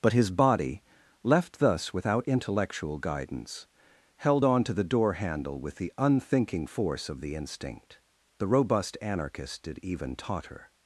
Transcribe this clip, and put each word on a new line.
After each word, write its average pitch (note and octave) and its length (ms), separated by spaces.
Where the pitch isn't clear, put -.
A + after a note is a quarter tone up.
But A2+ 120
his A#2 180
body, F#2 520
left D#3+ 360
thus G#2+ 340
without G#2+ 340
intellectual G2+ 720
guidance, C#2 680
held C#3+ 280
on B2+ 200
to A2 100
the G2 100
door A2 300
handle D2+ 460
with C#2+ 160
the - 220
unthinking B2+ 680
force D2+ 460
of C#2 120
the D2 140
instinct. - 640
The G#2 80
robust A2 540
anarchist D#2+ 600
did D2+ 200
even C#2+ 320
totter. - 560